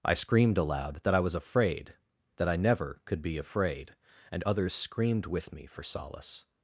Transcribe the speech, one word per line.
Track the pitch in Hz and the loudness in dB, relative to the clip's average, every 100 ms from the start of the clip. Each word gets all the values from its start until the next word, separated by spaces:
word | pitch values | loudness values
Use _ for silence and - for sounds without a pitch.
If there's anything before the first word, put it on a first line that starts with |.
I | - | 2
screamed | 85 - 117 117 95 | 0 4 6 6 4
aloud | 76 69 69 73 | 0 -2 -4 -4
that | - | 2
I | 92 | 2
was | 90 | 2
afraid; | 82 - 127 104 - - - _ _ _ - | -2 -2 0 2 -2 -10 -20 _ _ _ -2
that | 87 | 0
I | |
never | 85 107 120 73 - | 2 2 2 -2 -10
could | - 87 | -8 -6
be | 82 78 | -4 -6
afraid; | 71 104 92 65 - - _ - - | -4 -2 0 -2 -12 -20 _ -20 -10
and | 90 | -4
others | 101 101 92 | 0 0 0
screamed | - - - 117 113 | -2 -6 -2 0 0
with | - 87 - | -2 -6 -6
me | 76 | -16
for | - - | -14 -12
solace. | - - 73 - - - _ _ | -10 -10 -10 -12 -12 -14 _ _